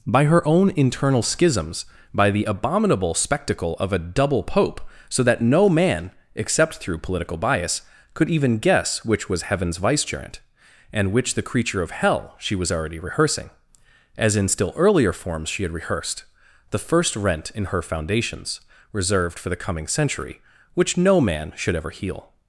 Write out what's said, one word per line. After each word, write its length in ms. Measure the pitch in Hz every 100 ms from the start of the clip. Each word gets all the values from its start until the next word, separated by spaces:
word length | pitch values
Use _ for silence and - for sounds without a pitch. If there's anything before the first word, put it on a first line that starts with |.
By 200 | - 120
her 200 | 147 170 147
own 240 | 165 196
internal 500 | - 131 - 139 131
schisms, 640 | - - 175 110 78 - - - -
by 200 | - 101
the 140 | 101
abominable 680 | 104 98 120 190 214 120 90
spectacle 640 | 82 - 147 - 101 87 80
of 140 | 95
a 60 | 92
double 420 | 85 110 143 127
Pope 400 | - 196 185 - - - -
so 120 | -
that 220 | 120 113
no 260 | 117 147 208
man, 440 | 156 180 85 90 - _
except 420 | - 107 - 160 -
through 240 | - 80
political 360 | - 90 85 82
bias, 460 | 113 131 85 - - - _
could 160 | - 160
even 300 | 160 135 110
guess 440 | 175 151 - -
which 240 | 113 107 -
was 160 | 90
Heaven's 340 | - 95 87 82
vicegerent, 640 | 98 147 - 69 - - _ _ _ _ _
and 200 | 107 95
which 220 | 113 123
the 80 | -
creature 400 | - 123 113 98
of 80 | 82
hell 460 | - 196 147 - -
she 160 | - 95
was 160 | 87
already 260 | 85 78 82
rehearsing, 520 | 80 - 156 - - _ _ _ _ _ _ -
as 220 | 110 104
in 100 | 95
still 240 | - 92 -
earlier 340 | 190 190 101
forms 380 | - 92 80 80
she 140 | -
had 80 | 90
rehearsed, 520 | 82 - 85 - - - _ _ _ _
the 80 | -
first 360 | - 165 170 113
rent 360 | 101 80 -
in 120 | 110 95
her 160 | 92
foundations 800 | - 80 78 113 - - - - _ _ _
(reserved 440 | 107 87 98 87 -
for 120 | 92
the 120 | 90
coming 240 | - 82 76
century) 540 | - 147 - - - _ _ _ -
which 200 | 180 -
no 240 | 180 185
man 320 | 113 76 78 -
should 180 | - 85
ever 140 | 76
heal. 420 | - 92 76 - _